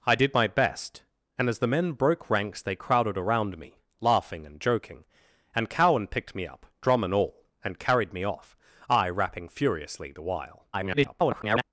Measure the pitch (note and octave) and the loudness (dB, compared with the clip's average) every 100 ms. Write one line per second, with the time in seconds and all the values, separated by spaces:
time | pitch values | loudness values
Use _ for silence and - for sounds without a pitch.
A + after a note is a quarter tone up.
0 | - A#2 C3+ B2+ A2 - A#2 - - - | 2 4 4 4 2 2 0 -2 -14 -18
1 | _ _ _ - B2 A2+ A#2+ C#3+ F3 C3+ | _ _ _ -2 -2 0 0 0 -2 0
2 | C3+ E3+ - G#2 G#2 F2+ - F#2+ - B2 | 0 0 0 0 0 -6 -8 -8 2 2
3 | A2+ F#2+ F#2 A#2 G#2 E2+ - _ _ _ | 2 -2 0 0 0 -6 -14 _ _ _
4 | A#2 A2 - E2+ D2+ D2+ B2 A2+ - D2+ | 2 2 2 -14 -12 -4 0 0 -4 -20
5 | _ _ _ _ _ A2+ A2+ - F3 C3+ | _ _ _ _ _ -6 -4 2 4 4
6 | G2+ B2 - G2 E2+ C2 - _ C3 B2+ | 0 -6 -6 -10 -10 -12 -20 _ 2 2
7 | F#2 G2 F#2 - _ _ G#2 F2+ - B2+ | 2 2 0 -4 _ _ -10 -6 0 0
8 | F#2 F2+ G2 - - _ _ _ - A#2+ | 0 -4 -6 -6 -14 _ _ _ 0 2
9 | F#2 F2+ F#2 - E2+ - C#3 E2 D2 - | 2 -2 -4 -4 -14 -2 -2 -2 -8 -12
10 | C#2+ D2 E2 F2 C2+ - _ G2 G2 F#2 | -14 -8 -6 -6 -8 -18 _ -6 -2 -2
11 | C#3 - D#3 - G#2+ A2+ - | -2 0 -2 0 -2 -2 0